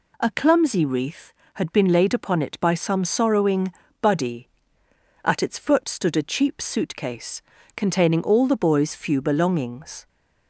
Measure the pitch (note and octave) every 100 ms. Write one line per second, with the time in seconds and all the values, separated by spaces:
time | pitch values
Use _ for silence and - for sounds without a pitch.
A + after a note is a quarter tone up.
0 | _ _ A#3 - D4+ E4+ D#4 F#3 D3 B2+
1 | C3 - - _ _ - F3 G#3 F#3+ F3
2 | F#3+ A#3 - F3 C#3+ - E3+ E3+ - F#3+
3 | F3+ - A3+ G#3+ G3+ F#3+ F#3 _ _ _
4 | G#3 F#3 B2 A#2+ - _ _ _ _ _
5 | _ _ - - - - - D4 - -
6 | F3 D#3 D3 - F#3 - - - E3 -
7 | C3 A#2 - - _ _ _ - G3+ F#3+
8 | E3+ E3 E3+ A3 B3+ B3+ E3+ D3 D3+ -
9 | - C#3 D3 D3 F3+ F3 A#2+ A#2+ - -
10 | _ _ _ _